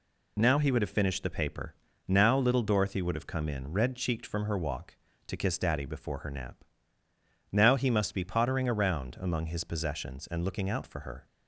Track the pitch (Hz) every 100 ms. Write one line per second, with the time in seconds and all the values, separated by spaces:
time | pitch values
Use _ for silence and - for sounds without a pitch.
0 | _ _ _ - 117 139 147 120 104 -
1 | 98 - 90 - 73 - 69 - _ _
2 | - 98 107 135 123 123 107 101 98 98
3 | 90 76 - 82 78 69 67 90 127 123
4 | - 113 - 107 104 101 78 65 - _
5 | _ _ - 85 95 - 90 76 71 76
6 | - 69 71 69 64 - _ _ _ _
7 | _ _ _ _ _ 101 110 131 131 110
8 | 104 98 90 117 123 131 127 107 98 80
9 | 64 - 92 80 80 82 - 80 78 73
10 | 69 67 - 85 90 - 95 120 - -
11 | 67 62 _ _